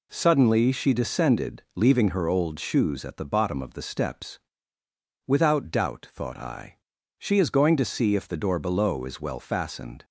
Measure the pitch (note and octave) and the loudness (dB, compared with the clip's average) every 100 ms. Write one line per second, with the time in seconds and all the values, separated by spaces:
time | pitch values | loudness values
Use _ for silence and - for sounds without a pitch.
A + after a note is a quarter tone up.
0 | _ - E3+ D3 A#2+ A2+ B2 C3 C#3+ A#2+ | _ 0 2 6 6 4 2 2 0 0
1 | A#2 - D#3+ A#2 B1 A#1 _ - A#2+ B2 | 0 0 2 2 0 -8 _ 2 4 4
2 | G#2 F2+ E2 F#2 E2+ D#2 - D3 F2+ C#2 | 2 0 0 0 0 -4 -2 0 0 -2
3 | C2+ - D2 G#2+ A2 C2+ C2 - - - | -8 -10 -2 -2 0 -4 -6 -10 -8 -4
4 | G2 - - - _ _ _ _ _ _ | -4 -6 -16 -18 _ _ _ _ _ _
5 | _ _ - C3+ D#3 D3+ E2 A#2 E2+ A1+ | _ _ -2 2 2 0 0 -2 -2 -4
6 | - - C2 - B1 G#1+ G1+ _ _ _ | -18 -8 -8 -8 -10 -12 -14 _ _ _
7 | _ _ - G3+ D3+ C3+ D3 D#3 B2+ - | _ _ 0 2 4 4 4 4 0 0
8 | A2 G2+ - E2 G2 F2 F2+ F2+ G#2 C#2 | 0 0 -2 -4 -2 -2 0 0 0 0
9 | B1+ - D2+ B1 - G2 D#2+ - A#1+ B1 | -6 -8 -8 -8 -4 -4 -4 -10 -12 -14
10 | - | -18